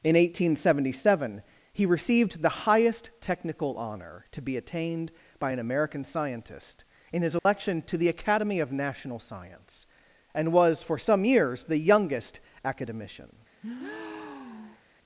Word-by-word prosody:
In 160 +1 +4
eighteen 170 -1 +4
seventy 135 -2 +1
seven 110 - +2 0.3
he 200 - +1
received 185 +1 +2
the 165 -1 0
highest 225 +1 +3
technical 160 -7 -4
honor 105 -8 -11
to - - -11
be 130 -2 -5
attained 165 +4 -5 0.3
by 135 -2 -2
an 130 -1 -3
American 140 +4 -2
scientist 135 -9 -8 0.3
in 170 +1 -2
his 165 0 -1
election 195 -2 +1
to 175 - -4
the 170 +1 +3
Academy 205 +2 0
of 145 - -3
National 135 -3 -5
Science 90 -5 -16 0.5
and 160 +2 -1
was 170 -3 +5
for 160 -2 -3
some 210 -3 +3
years 150 - +3
the 160 -2 0
youngest 175 - +2 0.2
academician. 115 -4 -9
160 Hz, 135 wpm, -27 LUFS, 130-180 Hz, 0.5 s, was